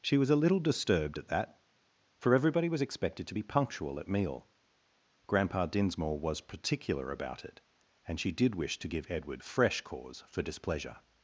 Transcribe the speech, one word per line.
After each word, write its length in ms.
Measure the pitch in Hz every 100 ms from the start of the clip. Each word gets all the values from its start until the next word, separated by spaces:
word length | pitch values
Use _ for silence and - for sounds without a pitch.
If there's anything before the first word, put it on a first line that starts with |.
She 160 | - 143
was 120 | 135
a 60 |
little 240 | 147 165 190
disturbed 600 | 160 - - 87 76 76
at 100 | -
that, 320 | 85 107 _ _ _ _ _ _ _
for 140 | 123
everybody 360 | 127 156 165 170
was 120 | 160
expected 460 | 135 - 87 - 123
to 80 |
be 100 | 98
punctual 560 | - 143 135 - 71 71
at 80 | -
meal. 400 | 101 90 64 _ _ _ _ _ _ _ _ -
Grandpa 380 | 101 98 95
Dinsmore 540 | 85 101 98 82 78 76
was 220 | 80 78
particular 720 | - 95 - 143 - 71 65
about 320 | 69 65 62
it, 180 | - - _ _ _ _ -
and 120 | 85
she 120 | 101
did 240 | 80 123
wish 240 | 95 71 -
to 80 | 80
give 240 | 82 73
Edward 320 | 82 73 65
fresh 400 | - - 117 -
cause 420 | - 64 64 64 -
for 160 | -
displeasure. 560 | - - - 78 65 57 _ _